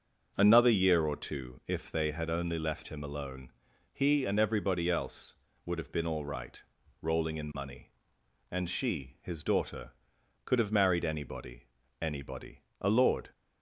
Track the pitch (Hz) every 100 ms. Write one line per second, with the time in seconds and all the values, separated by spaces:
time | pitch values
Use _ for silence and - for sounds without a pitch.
0 | _ _ _ - 104 117 120 104 92 87
1 | 78 71 - 71 64 64 - 90 - 85
2 | 78 76 80 85 87 82 78 76 - 76
3 | 71 73 69 65 65 _ _ _ _ -
4 | 139 147 110 101 107 107 95 87 85 82
5 | 67 - - _ _ _ - 85 78 85
6 | 82 78 71 65 62 - _ _ _ _
7 | 78 80 80 78 73 69 69 62 - _
8 | _ _ _ _ _ 90 90 - 131 82
9 | 65 - - 80 - 98 - 71 60 _
10 | _ _ _ _ - 120 104 107 95 90
11 | 80 78 73 65 62 60 _ _ _ _
12 | 80 73 67 67 58 - _ _ 98 113
13 | 127 69 - _ _ _